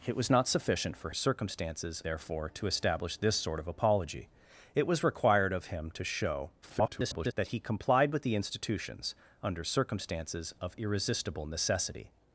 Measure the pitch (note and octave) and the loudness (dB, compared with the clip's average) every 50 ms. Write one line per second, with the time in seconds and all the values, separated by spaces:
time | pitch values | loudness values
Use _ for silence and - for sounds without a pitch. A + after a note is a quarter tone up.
0 | - - - B2+ A#2 - C3+ B2 B2+ - - E3 - - F#2+ - - F2+ - - | -2 -2 0 0 4 6 6 4 6 4 0 0 2 2 0 0 0 -4 -6 -6
1 | - D#2+ - - - C#3 B2 - G#2+ G2 - - E2+ E2 D#2+ - - E2+ E2 - | -8 -6 -6 0 0 0 2 0 -4 -6 -4 -4 -4 -4 -4 -6 -6 -8 -8 -6
2 | - E2 D#2+ D#2 - - E2 D#2 D#2 D#2 - - A2 F#2+ - - - G2 E2 D#2+ | -4 -4 -4 -4 -4 -4 -4 -4 -4 -4 -6 -4 -2 -2 -2 0 0 0 0 0
3 | E2+ E2 - - G2+ G#2+ G#2 - - F2+ D#2+ D#2 D#2 E2+ E2 - - A2 G#2 G2+ | -2 -6 -4 2 2 2 2 2 -2 -2 -4 -4 -6 -8 -2 2 4 4 4 4
4 | F2 C#2+ - A#1+ - - _ - - - - - - - _ D3 D3 E3 F3 D#3 | 2 -4 -8 -10 -12 -14 _ -20 -20 -20 -20 -20 -20 -2 _ 0 2 2 2 4
5 | - D#3 - - - A2+ G#2 G2+ G2 F#2+ F#2+ F2+ - - - D#2 D#2 D#2+ - - | 2 2 2 6 6 6 8 8 6 4 0 -2 -4 -6 -6 -6 -6 -6 -6 -6
6 | F#2+ - - - A2 E2+ D2+ C#2 C2+ - _ _ - - - - A2 - - - | -6 -6 -2 -2 0 0 0 -2 -6 -8 _ _ -20 -8 2 2 2 2 2 -4
7 | B2+ - - E2 D#2+ B2 - - F#2+ - - A2+ - - A2 G2 - - B2 B2+ | -4 -2 -2 -2 -4 -2 0 0 -2 -2 -4 -6 -2 -2 -4 -2 4 4 6 6
8 | C#3+ D3 D3+ C#3+ - B2+ A2 G#2 G2 - - - - - A2 F#2 - - - F#2+ | 6 4 2 0 0 2 0 0 0 -2 -6 -6 -4 -2 -2 -2 -4 -8 -10 -8
9 | - - - _ - - _ _ - G#2+ F2+ E2 E2+ - - C#3 B2+ - A2+ F#2+ | -10 -10 -10 _ -20 -20 _ _ -4 -4 -2 -2 -4 0 0 0 0 0 -2 -4
10 | - - F2+ E2 D#2 - - E2+ E2 - - _ - F2 - - A2+ G#2 G#2 G2 | -4 -4 -6 -6 -4 -6 -6 -8 -8 -8 -8 _ -8 -8 -6 -4 -2 -2 0 0
11 | - - A#2 - - G2+ D#2 - D2+ D2+ D#2+ - - - G2 F#2+ - - - - | 0 0 -2 -2 -2 -4 -6 -6 -6 -6 -4 -2 0 0 0 0 0 -4 -6 -10
12 | - - _ _ _ _ | -14 -16 _ _ _ _